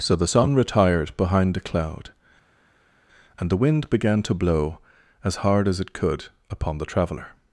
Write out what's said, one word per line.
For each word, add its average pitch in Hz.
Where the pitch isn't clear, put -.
So -
the 85
Sun 127
retired 92
behind 92
a 92
cloud, 80
and 90
the 90
Wind 147
began 107
to 110
blow 80
as 95
hard 101
as 92
it -
could 78
upon -
the 73
traveller. 82